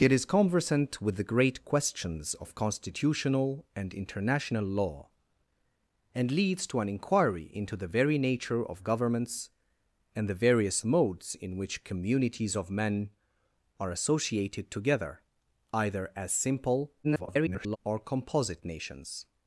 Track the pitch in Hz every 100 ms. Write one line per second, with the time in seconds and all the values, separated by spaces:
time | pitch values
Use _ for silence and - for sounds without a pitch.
0 | 131 131 - 196 196 175 - 147 143 -
1 | 104 98 101 117 131 131 - 143 - -
2 | 87 80 76 - 82 - 107 104 - -
3 | 147 151 139 135 135 135 - - 95 98
4 | 98 101 104 139 - 113 98 98 95 71
5 | - _ _ _ _ _ _ _ _ _
6 | _ 127 123 151 196 185 - 123 101 101
7 | - 196 147 87 78 104 101 101 92 110
8 | 143 147 131 123 - 120 - 92 101 113
9 | 120 120 120 - - _ _ _ _ _
10 | _ - 104 92 120 120 101 - 110 165
11 | 120 87 - - 95 92 98 - - 92
12 | 92 135 120 - 107 104 92 98 107 101
13 | 101 _ _ _ _ _ _ _ 98 87
14 | - 151 - 110 98 - 95 104 113 135
15 | 73 - _ _ _ _ _ 110 107 98
16 | 95 98 95 - 131 135 131 127 147 _
17 | 151 147 95 139 156 92 104 107 107 107
18 | - 131 123 156 113 - 87 85 - 67
19 | 69 - - _